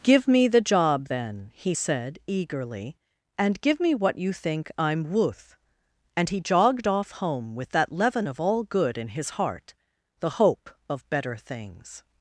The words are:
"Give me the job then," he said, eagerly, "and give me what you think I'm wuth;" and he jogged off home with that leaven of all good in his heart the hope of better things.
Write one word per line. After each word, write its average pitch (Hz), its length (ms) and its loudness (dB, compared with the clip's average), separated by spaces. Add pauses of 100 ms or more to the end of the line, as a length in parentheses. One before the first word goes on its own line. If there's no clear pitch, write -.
"Give 262 240 6
me 254 200 6
the 233 140 4
job 156 480 2
then," 110 460 -6
he 185 200 -4
said, 139 560 -4
eagerly, 135 720 -6 (420)
"and 202 220 0
give 294 200 0
me 330 140 2
what 196 240 0
you 185 140 -2
think 156 440 -4
I'm 156 340 0
wuth;" 185 440 -2 (600)
and 175 140 0
he 196 120 -4
jogged 214 460 2
off 196 260 0
home 123 420 -4
with 123 160 -8
that 160 200 0
leaven 214 360 0
of 135 120 -8
all 214 240 0
good 151 360 0
in 113 100 -8
his 127 220 -8
heart 135 420 -4 (480)
the 165 100 -2
hope - 380 4 (200)
of 139 200 -8
better 131 280 -4
things. 107 640 -14 (180)